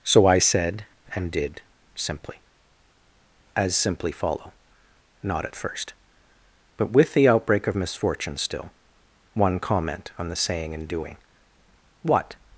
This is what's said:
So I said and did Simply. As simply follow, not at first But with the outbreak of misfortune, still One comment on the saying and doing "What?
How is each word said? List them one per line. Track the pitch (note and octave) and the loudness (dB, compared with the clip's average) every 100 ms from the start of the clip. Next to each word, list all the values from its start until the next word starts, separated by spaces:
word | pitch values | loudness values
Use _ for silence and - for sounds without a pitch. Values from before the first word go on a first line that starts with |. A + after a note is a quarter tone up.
So | - A2+ | 6 6
I | F#2+ F#2 | 8 6
said | - G2 E2+ G#2 - _ - | 4 2 -2 -6 -16 _ -10
and | G2+ F2 | -6 -4
did | E2 D2 - _ _ _ | -4 -6 -8 _ _ _
Simply. | - - D2 - - _ _ _ _ _ _ _ _ _ _ _ | -10 -8 -8 -10 -18 _ _ _ _ _ _ _ _ _ _ _
As | - G2 | -2 0
simply | - G#2 F2 E2+ | 0 -2 -2 -6
follow, | - E2+ D2+ - _ _ _ _ _ _ _ | -4 -4 -4 -8 _ _ _ _ _ _ _
not | F#2+ E2 | -4 -4
at | - | -6
first | - - - - - _ _ _ _ _ _ _ - | -8 -8 -8 -12 -14 _ _ _ _ _ _ _ -4
But | G2 | 4
with | A#2+ D#3+ | 4 6
the | - C3+ | 4 6
outbreak | A2+ - G#2 - | 4 2 0 0
of | |
misfortune, | F#2+ F2+ - G2+ D2+ - C#2+ | -2 -4 -2 -4 -2 -8 -6
still | - D2+ - _ _ _ _ _ _ | -6 -6 -10 _ _ _ _ _ _
One | A2 G2 F2+ | 2 2 2
comment | - G2+ D#2+ D2 - - | 0 0 0 -6 -12 -8
on | E2+ | -8
the | |
saying | D#2+ - E2+ D#2+ | -4 -4 -4 -6
and | D#2 D#2+ | -8 -6
doing | E2+ D2 - _ _ _ _ _ _ _ _ | -6 -8 -14 _ _ _ _ _ _ _ _
"What? | D#3 A#2+ - - _ | 0 0 0 -18 _